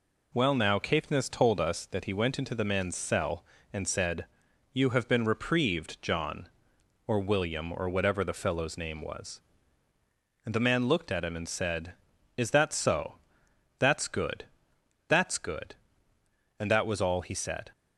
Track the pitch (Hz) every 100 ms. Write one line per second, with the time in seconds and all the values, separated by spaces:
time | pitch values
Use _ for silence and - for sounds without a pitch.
0 | _ _ _ 123 131 135 101 101 - 151
1 | - 143 - - 120 95 82 85 - 95
2 | - 98 120 135 135 113 104 98 90 -
3 | - 104 76 80 _ - _ 101 92 -
4 | 87 82 - _ _ _ _ 127 131 123
5 | 113 120 110 110 - 165 127 85 78 -
6 | - 85 73 - - _ _ _ _ _
7 | - 107 95 101 87 80 82 - 92 92
8 | 98 98 87 85 101 82 82 - 80 78
9 | 78 - - - _ _ _ _ _ _
10 | _ _ _ _ - 113 123 123 123 170
11 | - 90 85 82 85 - 90 82 82 -
12 | _ _ _ - 117 147 151 - - 80
13 | - - _ _ _ _ _ _ 127 156
14 | - - 80 - - _ _ _ _ _
15 | _ 160 - - - 78 - - _ _
16 | _ _ _ _ _ _ 104 110 101 101
17 | 92 90 - 95 - - - _ _